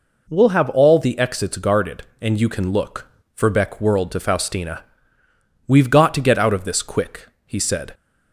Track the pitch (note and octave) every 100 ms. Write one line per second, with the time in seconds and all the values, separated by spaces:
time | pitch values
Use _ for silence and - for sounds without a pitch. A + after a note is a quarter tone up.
0 | _ _ _ E3 A#3 F3+ C#3 C3 D3 D#3+
1 | C3 B2 B2 - G2 - G2+ G#2 F2 -
2 | - _ A2 G#2+ A#2 - F#2 G2+ - -
3 | - _ _ - A2+ G2+ F#2+ - G#2+ G2+
4 | F2+ F2+ - F#2 - G2 E2 D#2+ _ _
5 | _ _ _ _ _ _ - C#3 B2+ C#3+
6 | D#3+ - B2+ G#2+ A2 G2 F#2 - - -
7 | F2+ - - _ _ G2+ - F2 C#2+ -
8 | _ _ _